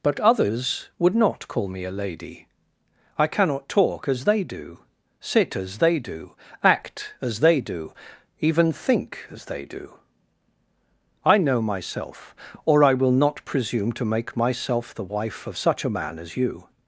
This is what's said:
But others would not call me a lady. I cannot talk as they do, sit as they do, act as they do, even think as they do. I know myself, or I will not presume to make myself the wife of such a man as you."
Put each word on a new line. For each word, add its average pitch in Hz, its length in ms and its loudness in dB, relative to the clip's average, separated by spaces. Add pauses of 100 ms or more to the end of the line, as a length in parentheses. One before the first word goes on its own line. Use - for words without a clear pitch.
But 147 160 0
others 147 760 0
would 180 180 2
not 220 320 2
call 107 200 -2
me 92 160 -6
a 92 80 -6
lady. 85 560 -8 (680)
I 156 100 2
cannot 156 420 0
talk 101 380 2
as 131 180 -2
they 208 180 2
do, 85 360 -10 (400)
sit - 360 0
as 95 220 -6
they 165 220 4
do, 82 360 -10 (280)
act - 580 2
as 113 180 -4
they 156 220 6
do, 82 320 -6 (460)
even 160 340 2
think - 560 -2
as - 160 -14
they 71 200 -6
do. - 340 -12 (1200)
I 185 140 6
know 135 240 2
myself, 95 760 -6 (300)
or 147 180 6
I 135 120 6
will 127 160 2
not 143 340 2
presume 117 480 -2
to 127 120 -4
make 110 300 -2
myself 120 600 -2
the 104 80 -6
wife 104 420 -6
of 101 140 -8
such - 260 0
a 131 80 -2
man 80 300 -6
as 85 160 -10
you." 101 320 -2 (180)